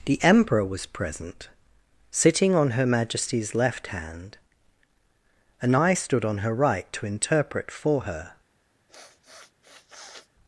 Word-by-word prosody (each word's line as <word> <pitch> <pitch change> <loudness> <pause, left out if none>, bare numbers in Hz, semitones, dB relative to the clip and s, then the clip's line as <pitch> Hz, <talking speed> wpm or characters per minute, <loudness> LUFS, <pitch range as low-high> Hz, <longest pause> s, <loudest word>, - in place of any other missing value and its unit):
The 140 - 0
Emperor 170 - +6
was 95 -1 -7
present, - - -10 0.6
sitting 175 +3 +4
on 145 -3 +3
Her 130 +3 0
Majesty's 115 -1 -1
left 120 +1 -1
hand 85 +1 -12 1.2
and 125 +1 +2
I 165 +8 +4
stood 135 - -1
on 105 -2 -3
her 115 +2 -3
right 140 +2 0
to - - -8
interpret 140 +9 -2
for 150 -3 -1
her. - - -11
125 Hz, 115 wpm, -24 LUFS, 110-150 Hz, 1.2 s, Emperor